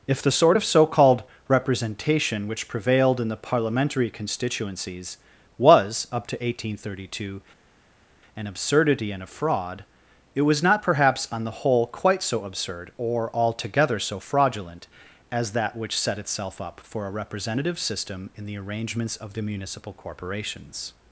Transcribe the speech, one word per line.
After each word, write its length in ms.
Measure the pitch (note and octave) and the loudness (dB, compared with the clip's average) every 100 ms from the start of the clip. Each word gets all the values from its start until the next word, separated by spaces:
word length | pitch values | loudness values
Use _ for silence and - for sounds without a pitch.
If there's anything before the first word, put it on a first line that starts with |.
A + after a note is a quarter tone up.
| - | 0
If 140 | C3+ | 2
the 100 | C#3+ | 2
sort 260 | - E3 | 4 6
of 100 | F#3 | 4
so 200 | - E3 | 4 6
called 380 | D#3+ - C3+ B2+ - - - | 6 8 8 6 0 -20 2
representation 1000 | C3 C3 B2 A2+ G#2+ - D#3 - G#2+ G#2 | 2 4 -2 -2 -4 0 0 0 -4 -4
which 200 | A2 - | -6 -6
prevailed 520 | A2+ G2+ C3 C3 B2+ | -4 2 4 4 2
in 100 | A2+ | -2
the 80 | A2 | -4
Parliamentary 720 | - B2 A2+ A#2+ C#3+ C3+ A#2 | -2 0 2 0 0 0 -2
constituencies 1080 | - G#2 - A#2+ - G#2 F#2 - F2+ F2+ - _ _ _ - | -2 -8 -4 -4 -4 -6 -6 -8 -10 -12 -16 _ _ _ 4
was, 500 | C3 D#3+ G2+ A2+ - | 8 8 6 -6 -4
up 160 | A#2+ - | -6 -6
to 180 | - | -4
eighteen 320 | A#2+ A#2 A2+ G#2 | -4 -4 -8 -8
thirty 380 | G#2+ F#2+ F#2+ - | -8 -10 -10 -8
two, 260 | G2+ G2 _ _ _ _ _ _ _ _ _ - | -8 -10 _ _ _ _ _ _ _ _ _ -12
an 120 | G#2 | -10
absurdity 600 | F#2+ - D3 D#3 C3+ G#2+ | -8 2 4 6 2 0
and 120 | F#2+ | -6
a 20 | F#2 | -12
fraud, 600 | - D#3 A#2 F2+ F#2+ - _ _ _ _ C#3 | -6 -2 -2 -4 -10 -16 _ _ _ _ 0
it 60 | |
was 200 | D3 D3 | 2 4
not 220 | F3 F#3+ | 4 2
perhaps 420 | - D3 C#3 B2+ - | 2 4 4 4 -6
on 140 | A2+ A2+ | -4 -6
the 180 | - | -2
whole 220 | C#3+ B2 A#2 | 2 2 2
quite 360 | - F#3 F#3+ | 0 0 0
so 220 | - A#2 | -2 -4
absurd 480 | G2 F#2 - F2 F2+ - | -4 -8 -8 -10 -12 -6
or 320 | A#2 A#2+ A2+ | -4 -2 -2
altogether 640 | A#2 A#2 A2+ G#2+ C3+ D3 G#2+ | 0 0 0 -2 2 2 0
so 220 | - G2 | -4 -8
fraudulent 680 | - C#3 C3+ A2+ F2 E2+ - - - - _ | -2 2 2 0 -10 -14 -20 -20 -20 -20 _
as 200 | A#2+ A2+ | -4 -2
that 240 | A2+ G#2+ A2+ | -2 -4 -4
which 220 | A2 - | -6 -4
set 200 | - G2+ | -4 -4
itself 420 | G2+ - F#2+ - | -6 -6 -8 -8
up 220 | F2 - | -12 -12
for 220 | - A2 G2+ | -12 -8 -6
a 60 | |
representative 680 | G2+ G#2 G#2 G#2 A#2 D#3 E3+ | -8 -8 -8 -4 -4 -4 -4
system 500 | - G2+ - F#2+ G2 - | -6 -6 -8 -10 -12 -12
in 100 | G#2 | -10
the 120 | G#2 | -10
arrangements 580 | G2 G#2 A2+ A2+ A2+ - | -8 -6 -4 -4 -6 -8
of 180 | G#2+ | -10
the 80 | G#2 | -6
municipal 520 | G#2 G#2 F#2+ - - | -6 -6 -8 -12 -14
corporations. 1000 | - F2+ - F2+ G2+ G#2 - - - - _ _ | -12 -14 -10 -8 -6 -8 -10 -14 -14 -14 _ _